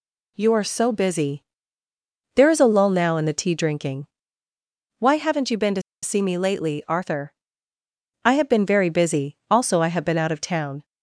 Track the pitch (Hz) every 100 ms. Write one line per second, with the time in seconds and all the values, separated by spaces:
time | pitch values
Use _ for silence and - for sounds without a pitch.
0 | _ _ _ - 220 220 196 - 233 214
1 | 190 170 143 143 _ _ _ _ _ _
2 | _ _ _ - 294 320 254 208 202 185
3 | 170 165 156 156 180 165 160 147 143 135
4 | 143 _ _ _ _ _ _ _ _ _
5 | 247 302 302 302 262 220 208 190 - _
6 | - 202 196 180 190 196 160 147 - 165
7 | - 151 143 _ _ _ _ _ _ _
8 | _ _ 226 277 294 226 196 202 180 170
9 | 170 156 139 - _ 220 247 175 165 170
10 | 156 160 160 156 - 170 147 139 _ _